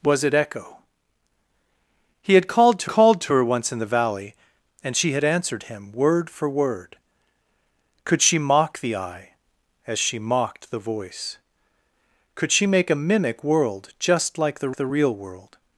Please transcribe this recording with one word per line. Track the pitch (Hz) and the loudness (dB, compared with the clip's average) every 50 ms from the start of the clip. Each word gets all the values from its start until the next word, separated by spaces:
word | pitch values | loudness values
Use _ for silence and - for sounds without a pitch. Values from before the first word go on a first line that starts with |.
| - | 2
Was | 147 143 135 147 | 2 2 2 0
it | 143 135 | 0 2
Echo? | 147 147 - - 117 - - - - _ _ _ _ _ _ _ _ _ _ _ _ _ _ _ _ _ _ _ _ _ _ _ _ _ _ _ _ | 0 0 -2 -8 -14 -14 -16 -20 -20 _ _ _ _ _ _ _ _ _ _ _ _ _ _ _ _ _ _ _ _ _ _ _ _ _ _ _ _
He | _ - 196 | _ 6 6
had | 185 180 | 6 6
called | - - 233 233 240 226 180 | 4 4 6 6 6 6 2
to | - | -4
called | - - 220 220 226 226 175 | -2 4 6 6 6 6 4
to | - - | 0 0
her | 143 131 123 | 2 2 4
once | 117 123 120 117 - | 2 0 -2 -2 -6
in | 127 113 | -6 -6
the | 113 | -4
valley, | 104 120 120 117 113 104 98 101 104 _ _ _ _ _ _ _ _ _ _ | 0 0 0 0 0 -2 -6 -10 -14 _ _ _ _ _ _ _ _ _ _
and | - 135 123 | -10 -6 -4
she | - - 165 | -2 -2 -2
had | 135 139 | -2 0
answered | 143 151 165 175 175 - 127 104 - | 0 0 0 -2 -4 -6 -8 -10 -10
him | - 117 101 101 101 | -14 -16 -16 -16 -14
word | 107 117 139 151 165 170 165 160 | -2 2 2 2 2 2 -2 -6
for | - - 156 147 | -8 -6 -6 -4
word. | 139 143 143 131 113 92 90 _ - _ _ _ _ _ _ _ _ _ _ _ _ _ _ _ _ _ _ _ _ _ | -2 -2 -2 -2 -2 -6 -12 _ -20 _ _ _ _ _ _ _ _ _ _ _ _ _ _ _ _ _ _ _ _ _
Could | _ - 170 165 | _ -2 0 2
she | - - 175 160 | 2 0 2 0
mock | 147 139 139 151 160 156 - - | 0 2 2 2 2 0 -6 -8
the | - 120 110 | -6 -6 -6
eye, | 95 95 90 87 95 95 _ _ _ _ _ _ _ _ _ _ _ _ | -6 -8 -10 -12 -16 -20 _ _ _ _ _ _ _ _ _ _ _ _
as | - 113 - | -8 -6 -4
she | - - - 113 | -4 -6 -6 -6
mocked | 110 113 123 127 117 104 - - - _ | -4 -2 0 0 0 -2 -6 -16 -12 _
the | - 113 | -10 -8
voice? | 101 113 110 107 95 90 - - - - - _ _ _ _ _ _ _ _ _ _ _ _ _ _ _ _ _ _ _ _ | -6 -6 -6 -6 -8 -12 -14 -12 -12 -14 -14 _ _ _ _ _ _ _ _ _ _ _ _ _ _ _ _ _ _ _ _
Could | - 160 151 | -6 -4 -2
she | - - 208 | 0 0 2
make | 196 196 185 175 - | 2 2 2 2 2
a | 160 | 0
mimic | 147 147 170 214 220 175 117 113 - - | 0 0 0 0 0 0 -2 -4 -4 -2
world | 147 156 160 143 113 98 98 - - - _ | 0 0 2 0 0 -4 -8 -14 -20 -12 _
just | - - 175 165 - - _ | 0 0 2 2 0 -6 _
like | - 156 151 139 - | -2 -2 -2 -2 -4
the | - 135 131 | -6 -6 -4
the | - 139 | -4 -4
real | 131 139 147 147 135 113 | -2 0 2 2 2 0
world | 98 98 95 92 92 101 _ - _ _ _ _ | -4 -10 -14 -14 -18 -20 _ -20 _ _ _ _